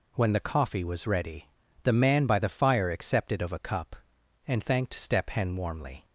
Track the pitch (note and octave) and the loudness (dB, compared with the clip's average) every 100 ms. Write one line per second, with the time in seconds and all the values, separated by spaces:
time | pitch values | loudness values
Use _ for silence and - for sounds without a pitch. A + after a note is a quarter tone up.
0 | _ - A2+ G#2 - D3+ C3+ G2+ F2 E2+ | _ 0 2 2 0 0 0 -2 -4 -4
1 | - F#2+ E2 D#2 - _ _ _ B2+ A#2 | 0 -2 -2 -12 -18 _ _ _ 2 4
2 | C3 D3 C3 G#2 G2 - C3+ B2 F2+ E2 | 4 4 4 2 2 2 2 4 0 -2
3 | - A2+ - G2 F2 E2+ - F#2 E2 - | 0 0 0 -4 -2 -4 -4 -6 -6 -16
4 | _ _ _ _ - A#2+ - B2+ B2+ - | _ _ _ _ -4 -4 0 -2 -2 -6
5 | - G#2 - - F#2 F#2 F2 D#2+ C2+ C2+ | 0 0 0 -4 -2 -4 -6 -6 -10 -14
6 | _ | _